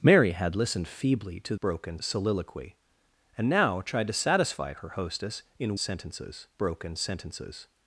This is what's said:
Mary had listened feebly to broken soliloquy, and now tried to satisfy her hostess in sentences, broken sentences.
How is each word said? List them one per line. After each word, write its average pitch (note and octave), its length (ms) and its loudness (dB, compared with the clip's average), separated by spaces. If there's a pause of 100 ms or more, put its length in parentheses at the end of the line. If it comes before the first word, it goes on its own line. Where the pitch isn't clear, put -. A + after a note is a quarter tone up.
Mary D3+ 280 10
had F2 240 0
listened G2+ 320 0
feebly G2+ 520 0
to - 200 -4
broken E2 420 -2
soliloquy, F#2+ 760 -2 (640)
and A2+ 100 2
now C#3 320 2
tried A2 280 -2
to A2 60 -4
satisfy D3 600 0
her F#2+ 160 -12
hostess - 540 -6 (160)
in G#2+ 180 -2
sentences, - 720 -8 (100)
broken E2 380 -4
sentences. - 720 -8 (200)